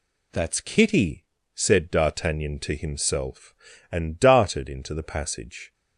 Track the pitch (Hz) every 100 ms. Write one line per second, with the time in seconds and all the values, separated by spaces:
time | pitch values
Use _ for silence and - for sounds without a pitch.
0 | _ _ _ - 82 - - - 220 180
1 | 87 64 _ _ _ - - 98 80 85
2 | 76 - 85 78 73 73 - 73 76 71
3 | - 73 65 - - _ - - _ 87
4 | 82 80 131 131 101 - 69 67 - 78
5 | - 82 73 - 57 - - _ _